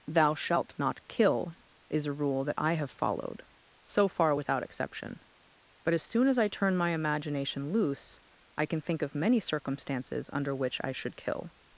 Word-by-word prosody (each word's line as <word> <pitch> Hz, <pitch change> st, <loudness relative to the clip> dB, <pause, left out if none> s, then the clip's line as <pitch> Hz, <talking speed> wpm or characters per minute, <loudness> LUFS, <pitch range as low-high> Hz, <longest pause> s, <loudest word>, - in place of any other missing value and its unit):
"Thou 155 Hz, -1 st, +5 dB
shalt 155 Hz, -, 0 dB
not -, -, -1 dB
kill" 170 Hz, -1 st, +3 dB, 0.3 s
is 150 Hz, -1 st, -1 dB
a 145 Hz, -, -1 dB
rule 140 Hz, -2 st, 0 dB
that 145 Hz, -, -1 dB
I 155 Hz, +2 st, +2 dB
have 150 Hz, -4 st, -2 dB
followed, -, -, -3 dB, 0.4 s
so 205 Hz, -1 st, +4 dB
far 165 Hz, -5 st, +3 dB
without 145 Hz, 0 st, 0 dB
exception; -, -, -7 dB, 0.6 s
but 165 Hz, -, +2 dB
as 165 Hz, -, +2 dB
soon 245 Hz, +4 st, +3 dB
as 260 Hz, -2 st, +4 dB
I 220 Hz, -, +5 dB
turn 195 Hz, -2 st, +1 dB
my 175 Hz, -1 st, +2 dB
imagination 150 Hz, -2 st, -1 dB
loose, 175 Hz, -12 st, 0 dB, 0.4 s
I 150 Hz, -, +2 dB
can 155 Hz, +1 st, -2 dB
think 160 Hz, 0 st, -2 dB
of 140 Hz, -, -2 dB
many 215 Hz, +11 st, +4 dB
circumstances 140 Hz, -5 st, -3 dB
under 140 Hz, -1 st, -1 dB
which 130 Hz, -2 st, -1 dB
I 135 Hz, -, -3 dB
should -, -, -6 dB
kill. -, -, -5 dB
150 Hz, 180 wpm, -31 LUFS, 140-170 Hz, 0.6 s, Thou